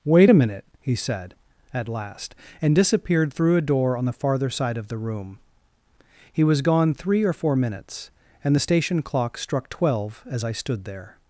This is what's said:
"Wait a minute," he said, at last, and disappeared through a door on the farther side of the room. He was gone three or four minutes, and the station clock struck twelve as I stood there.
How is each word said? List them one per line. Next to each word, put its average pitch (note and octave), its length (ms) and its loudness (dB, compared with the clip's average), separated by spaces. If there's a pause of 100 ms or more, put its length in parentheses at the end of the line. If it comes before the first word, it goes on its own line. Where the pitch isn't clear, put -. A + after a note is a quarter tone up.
"Wait F3 280 6
a B3 40 8
minute," A#2 320 4 (160)
he B2+ 140 -2
said, F#2 400 -8 (380)
at A#2 160 -6
last, G#2 460 -10 (260)
and D3+ 140 4
disappeared E3+ 580 0
through E3 220 2
a E3+ 60 2
door C3 340 0
on B2 100 -4
the B2+ 60 -2
farther C3+ 380 -2
side A#2+ 280 -4
of G#2+ 100 -10
the A2+ 100 -8
room. G#2 420 -8 (920)
He D#3 120 2
was D3+ 180 2
gone D#3+ 320 2
three G3+ 300 -2
or F3+ 100 0
four D3 220 -2
minutes, A#2 540 -4 (340)
and C#3+ 120 4
the C#3+ 60 4
station E3+ 420 0
clock B2 360 -4
struck - 320 -6
twelve A2 600 -2
as A2+ 140 -4
I A2+ 80 -4
stood G#2+ 320 -6
there. G2 320 -16 (140)